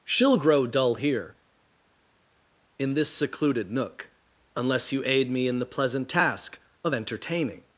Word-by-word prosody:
She'll 260 +1 +5
grow 150 - +4
dull 125 -1 +2
here, 145 +4 -2 1.4
in 135 0 -2
this 155 0 +2
secluded 145 - -1
nook, - - -5 0.4
Unless 130 +1 0
you 135 0 -1
aid 135 -1 +3
me 130 0 0
in 125 0 -1
the 125 - -3
pleasant 130 0 -2
task - - +1 0.2
Of - - 0
entertaining. 115 +9 -3
135 Hz, 140 wpm, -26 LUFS, 125-145 Hz, 1.4 s, She'll